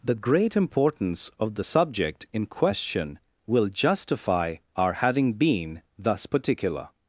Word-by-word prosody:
The 120 - +1
great 160 - +2
importance 140 - +1
of 110 0 -2
the 100 -1 -4
subject 120 - +1
in 110 -1 -3
question 75 -6 -1 0.3
will 115 -2 +3
justify 95 - 0 0.2
our 95 0 +2
having 125 +4 +2
been 85 - 0 0.2
thus - - -1
particular. - - -2
110 Hz, 125 wpm, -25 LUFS, 90-140 Hz, 0.3 s, will